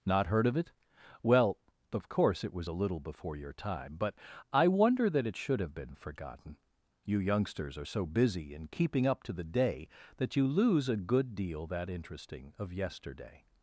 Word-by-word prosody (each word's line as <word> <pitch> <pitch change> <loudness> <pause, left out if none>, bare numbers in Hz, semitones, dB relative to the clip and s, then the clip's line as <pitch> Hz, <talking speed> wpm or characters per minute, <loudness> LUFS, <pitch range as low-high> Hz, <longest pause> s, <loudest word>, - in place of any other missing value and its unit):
Not 95 +1 +3
heard 110 +2 +4
of 120 - +1
it? 170 0 -2 0.5
Well, 120 -4 +6 0.4
of - - -5
course, - - +3
it - - -5
was 85 -2 -6
a 85 - -5
little 90 -1 -2
before 75 0 -9
your 70 -1 -11
time, 75 - -7
but - - -2 0.4
I 160 +5 +7
wonder 220 +5 +5
that 140 - +1
it 105 - -5
should 135 -2 -1
have 85 -7 -4
been 70 -6 -11
forgotten. 75 -2 -13 0.5
You 105 0 0
youngsters 95 -8 -1
are 75 - -8
so 95 +4 -3
busy 85 - +1
in 75 +1 -12
keeping 135 - +1
up 130 - +1
to - - -7
the 90 -1 -7
day 125 +11 0 0.3
that - - -3
you 135 -1 +5
lose 155 - +4
a 115 - +1
good 125 +4 +1
deal 85 -5 -5
that 90 +1 -5
interesting 80 -5 -11
of 100 -3 -7
yesterday. 90 -2 -9
100 Hz, 195 wpm, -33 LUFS, 80-130 Hz, 0.5 s, I